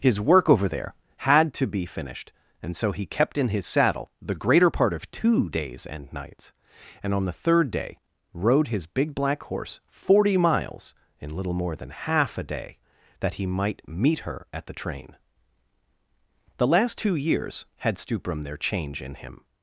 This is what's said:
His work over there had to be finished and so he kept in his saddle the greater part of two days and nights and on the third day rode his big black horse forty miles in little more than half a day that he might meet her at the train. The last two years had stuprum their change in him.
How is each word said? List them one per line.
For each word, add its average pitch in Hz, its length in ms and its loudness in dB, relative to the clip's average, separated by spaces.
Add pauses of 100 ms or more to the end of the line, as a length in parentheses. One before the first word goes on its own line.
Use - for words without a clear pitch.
His 113 180 4
work 156 300 4
over 98 180 6
there 67 280 -4 (220)
had 156 360 4
to 131 140 -2
be 90 180 -2
finished 71 480 -10 (300)
and 87 140 -6
so 107 160 0
he 92 140 -4
kept - 320 -2
in 131 120 0
his 101 180 -2
saddle 113 440 0 (100)
the 92 140 -4
greater 147 360 4
part 110 220 2
of - 180 -8
two 196 380 2
days 73 360 -6
and 71 280 -10
nights 69 400 -10 (500)
and 101 100 0
on 98 120 2
the 87 140 -4
third 170 300 4
day 58 300 -6 (340)
rode 120 360 2
his 98 180 -2
big 143 260 -2
black 139 300 -2
horse - 460 -8
forty 202 480 4
miles 117 580 0 (240)
in 76 160 -6
little 90 180 -2
more 90 220 -2
than 71 160 -12
half 151 480 -2
a 87 60 -6
day 65 320 -8 (420)
that 92 140 -2
he 98 140 -4
might 98 400 -2
meet 120 340 0
her - 320 -10
at - 140 -8
the 76 60 -12
train. - 440 -8 (1400)
The 123 80 2
last 196 300 2
two 190 200 0
years 135 480 -2 (140)
had 107 180 -2
stuprum 85 460 -4
their 73 140 -8
change 73 460 -4
in 67 120 -10
him. - 260 -14 (220)